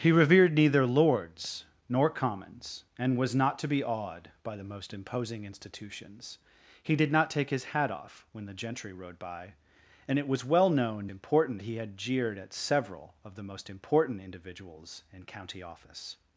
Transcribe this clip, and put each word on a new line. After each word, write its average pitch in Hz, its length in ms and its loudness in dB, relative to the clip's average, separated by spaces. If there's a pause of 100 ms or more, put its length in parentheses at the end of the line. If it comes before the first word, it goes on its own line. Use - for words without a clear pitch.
He 165 100 6
revered 165 440 8
neither 147 320 6
Lords 123 760 2 (220)
nor 131 220 2
Commons, 101 760 -6 (120)
and 127 220 0
was 123 160 -2
not 135 240 2
to 156 80 -4
be 139 160 0
awed 90 480 -6 (100)
by 110 140 -8
the 101 80 -12
most 101 320 -12
imposing 110 500 -8
institutions. 101 920 -16 (420)
He 160 140 0
did 143 160 2
not 156 180 4
take 143 220 -2
his 135 140 -2
hat 143 260 0
off - 400 -12
when 107 160 -12
the 98 80 -14
gentry 113 380 -10
rode 90 260 -14
by, 90 340 -12 (540)
and 135 100 2
it 143 100 0
was 131 160 0
well 175 280 4
known 113 380 0
important 123 520 0
he 110 160 -6
had 104 200 -10
jeered 117 400 -2
at 95 160 -14
several 101 680 -4
of 98 140 -16
the 107 60 -10
most 98 260 -12
important 123 520 2
individuals 90 920 -16
in 92 100 -18
county 92 400 -14
office. - 540 -16 (200)